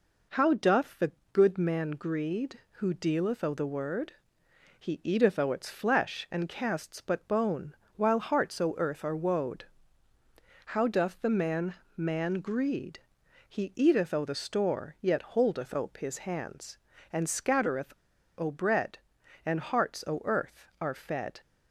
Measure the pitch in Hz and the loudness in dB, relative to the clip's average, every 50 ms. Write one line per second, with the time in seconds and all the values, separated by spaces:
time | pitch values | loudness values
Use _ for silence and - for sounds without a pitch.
0 | _ _ _ _ _ _ - - 269 320 311 214 - 185 190 247 277 - - _ | _ _ _ _ _ _ 0 2 4 4 4 4 4 4 4 4 2 -2 -2 _
1 | 175 151 _ _ _ _ _ 196 196 196 185 190 175 170 165 165 160 151 151 147 | -2 -2 _ _ _ _ _ 6 6 6 6 2 0 0 0 0 -2 -4 -6 -6
2 | - 165 160 156 151 156 175 214 269 269 - - _ _ _ - 208 185 170 - | -4 -4 -2 -2 -2 -2 -2 -2 -4 -6 -8 -16 _ _ _ -4 -2 -2 -2 0
3 | - 165 156 160 180 208 240 - - 151 147 - 147 139 143 139 139 143 165 220 | 0 0 2 2 0 0 -2 -2 -2 -4 -2 -2 -2 -2 -2 -4 -4 -2 -4 -4
4 | 320 - - _ _ _ _ _ _ _ _ _ _ - _ _ - - 156 - | -6 -6 -10 _ _ _ _ _ _ _ _ _ _ -20 _ _ -6 -6 -6 -4
5 | _ 156 185 220 247 202 - - 143 139 127 - - - - - - 214 269 196 | _ 0 4 6 4 4 4 2 0 0 -2 -4 -6 -14 -12 -4 0 2 2 2
6 | - - - - - _ - 170 170 170 - - 254 233 185 151 - - - - | 2 0 -6 -12 -10 _ -4 -4 -4 -4 -6 -6 -4 -4 -4 -4 -6 -12 -16 -14
7 | _ - 180 170 _ - 208 220 233 214 170 131 - 147 - _ _ _ _ - | _ -4 -4 -4 _ 0 0 2 2 0 -2 -4 -6 -12 -16 _ _ _ _ 0
8 | 208 220 226 226 220 - 294 285 - - - - 175 165 - - 170 147 147 - | 2 2 2 2 0 0 2 0 2 0 -2 -2 -2 0 0 0 -2 -2 -2 -4
9 | - 151 156 160 165 185 180 160 139 127 - - - - _ _ - _ _ _ | -4 -4 -4 0 0 0 0 2 0 -2 -6 -10 -14 -20 _ _ -20 _ _ _
10 | _ _ _ _ _ _ _ - _ _ - - - - - 214 226 247 214 190 | _ _ _ _ _ _ _ -20 _ _ -20 -20 -16 -6 0 0 0 2 4 2
11 | 170 185 - - - 233 226 196 170 160 160 165 170 185 180 - _ _ _ - | 2 2 -2 -2 0 2 2 2 2 2 0 0 0 -2 -6 -10 _ _ _ -4
12 | 165 165 160 160 165 175 185 185 185 202 214 240 269 285 254 147 - - 160 - | -2 -2 0 0 0 0 -2 -2 -2 -2 -2 0 0 0 -2 -4 -6 -8 -14 -18
13 | _ _ _ _ _ _ _ - _ _ - - 196 196 - - 269 330 302 220 | _ _ _ _ _ _ _ -20 _ _ -6 -4 -4 -4 0 4 6 6 6 6
14 | 175 - - 151 147 135 139 - - - - 202 202 185 139 - - - - _ | 2 2 0 -2 -2 -2 -4 -6 -8 -4 -2 0 2 2 0 0 -4 -10 -14 _
15 | - 185 165 139 - - - 233 254 233 165 - 127 - - 143 117 - _ - | 2 2 2 2 0 -2 2 2 2 2 2 -2 -6 -4 -4 -4 -4 -4 _ -6
16 | 151 135 - - - 190 180 165 117 - - - - - - _ _ _ _ - | -6 -6 -6 -8 -6 -6 -6 -4 -6 -8 -12 -16 -18 -20 -20 _ _ _ _ -20
17 | - _ - 165 165 156 - - - - 269 277 214 165 131 131 143 _ - _ | -16 _ -2 -2 -2 -2 -4 -2 0 2 2 2 2 2 0 -2 -6 _ -14 _
18 | _ _ _ _ _ _ _ - 170 156 143 151 180 202 226 175 - - - - | _ _ _ _ _ _ _ -4 -4 -4 -4 -2 0 2 2 2 0 -2 -8 -18
19 | _ _ _ _ _ - - - _ 160 165 160 - - - 240 - - - - | _ _ _ _ _ -20 -20 -6 _ -2 -2 0 -2 0 0 0 0 0 -4 -10
20 | - - 156 - - - 220 180 - - _ - - _ _ _ 170 147 131 - | -6 -6 -6 -4 -2 0 0 0 -2 -4 _ -20 -20 _ _ _ -6 -6 -6 -6
21 | - - 160 139 113 - - - _ _ _ _ _ _ | -6 -6 -4 -4 -4 -6 -10 -12 _ _ _ _ _ _